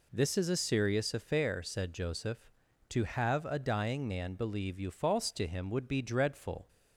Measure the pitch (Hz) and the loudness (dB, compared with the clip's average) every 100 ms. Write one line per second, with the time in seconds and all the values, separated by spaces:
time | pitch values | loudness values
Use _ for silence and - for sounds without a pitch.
0 | _ 101 143 - 175 180 - 110 104 104 | _ 0 2 2 2 0 2 4 4 2
1 | - 113 - 151 135 92 85 - 92 85 | 0 -4 0 0 2 -2 -4 -4 -4 -2
2 | 87 82 110 117 - _ _ _ _ 127 | -4 -2 -4 -6 -12 _ _ _ _ 0
3 | 110 - 117 143 151 143 127 107 107 139 | 0 0 2 2 0 -2 0 2 2 0
4 | 131 92 90 92 113 104 95 92 95 - | -2 -2 -2 -2 -2 0 -2 -2 -6 -2
5 | 151 220 - - 87 92 95 123 127 135 | 0 2 0 -2 -2 -2 -2 -4 -2 -4
6 | 117 117 143 - - - - _ _ | 0 2 2 0 -8 -8 -10 _ _